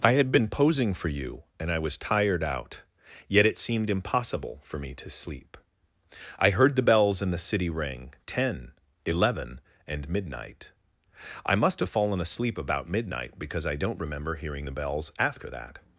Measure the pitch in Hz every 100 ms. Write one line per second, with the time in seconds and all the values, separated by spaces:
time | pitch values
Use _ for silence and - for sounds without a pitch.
0 | 117 131 131 135 107 - 147 143 113 90
1 | 82 71 64 60 - _ 82 82 80 -
2 | - 104 104 87 78 65 - - _ _
3 | - - - 98 107 - - 117 107 98
4 | 90 123 120 - 60 57 - 73 69 65
5 | - - - 71 - - _ _ _ _
6 | _ - - - 98 95 139 131 117 110
7 | 104 98 95 87 - 101 87 80 73 62
8 | 64 - - - 131 82 60 _ _ _
9 | 85 85 110 95 60 64 _ _ - 76
10 | 71 98 92 62 53 - - _ _ _
11 | _ - - - - 101 156 - - 110
12 | 104 95 85 - - 78 69 71 82 104
13 | 113 64 62 - 73 87 78 73 95 101
14 | 80 73 76 78 78 71 71 67 73 73
15 | 80 - 139 - 57 62 58 - _